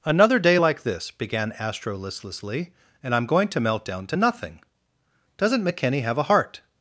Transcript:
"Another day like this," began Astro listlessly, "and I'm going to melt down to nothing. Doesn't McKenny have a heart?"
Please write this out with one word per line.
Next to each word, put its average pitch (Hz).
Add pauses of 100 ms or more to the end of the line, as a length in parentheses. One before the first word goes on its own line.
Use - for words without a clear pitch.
"Another 208
day 175
like 165
this," 95
began 110
Astro 110
listlessly, 101 (300)
"and 123
I'm 120
going 180
to 165
melt 113
down 95
to 156
nothing. 180 (760)
Doesn't 226
McKenny 143
have 120
a 147
heart?" - (200)